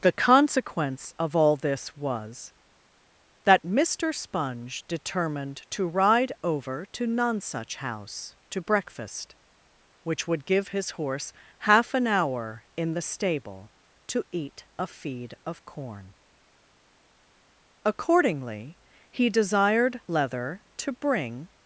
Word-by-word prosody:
The 185 - +7
consequence 245 - +4
of 165 0 -2
all 155 -2 +6
this 140 0 -3
was, 125 -5 -6 0.9
that 190 -4 +8
Mister 310 - +1
Sponge 130 - -5
determined 150 -4 -4
to 195 - -1
ride 205 +9 +4
over 145 -1 -3
to 240 - -3
Nonsuch 230 - -2
House 110 -6 -8 0.2
to 190 - -4
breakfast, 180 - -3 0.7
which 165 -1 -3
would 165 -4 -2
give 195 +3 +2
his 195 -1 -3
horse 145 -2 -5 0.3
half 220 +5 +6
an 250 -3 +2
hour 125 - 0
in 165 -1 -2
the 175 - -3
stable 120 - -4 0.4
to 245 - -1
eat 155 -5 -7
a 185 - -4
feed 125 -8 -10
of 165 0 -9
corn. 100 -9 -13 1.7
Accordingly, 160 - +1 0.3
he 245 -2 +3
desired 220 +4 +4
Leather 145 - -2
to 280 - -3
bring 175 - -2
165 Hz, 115 wpm, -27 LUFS, 135-210 Hz, 1.7 s, that